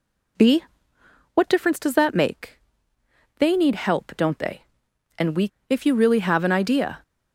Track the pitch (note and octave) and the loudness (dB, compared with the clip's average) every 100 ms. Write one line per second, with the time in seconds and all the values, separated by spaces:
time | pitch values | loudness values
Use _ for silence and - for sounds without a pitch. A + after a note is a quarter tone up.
0 | _ _ _ - A3+ D#4 - _ _ _ | _ _ _ 2 4 4 -2 _ _ _
1 | _ _ _ - F4 F4+ F4 - D4+ C4+ | _ _ _ -2 0 0 -2 -4 -2 0
2 | D4+ F3 D3 - - _ _ _ _ _ | 0 0 -2 -4 -20 _ _ _ _ _
3 | _ _ _ _ D4+ F#4 D#4 A3 - D#3+ | _ _ _ _ 0 2 0 0 -2 -4
4 | - - E3 A#3+ - - _ _ _ _ | -4 -4 -2 -2 -8 -10 _ _ _ _
5 | _ - E3 D#3 G3+ _ _ C4 C#4+ A#3+ | _ -4 -4 -2 -4 _ _ -2 0 2
6 | A3+ A#3 F3+ E3+ F3+ F#3 G3 C#4 G#3+ - | 2 2 0 0 0 -2 0 -2 -4 -10
7 | _ _ _ | _ _ _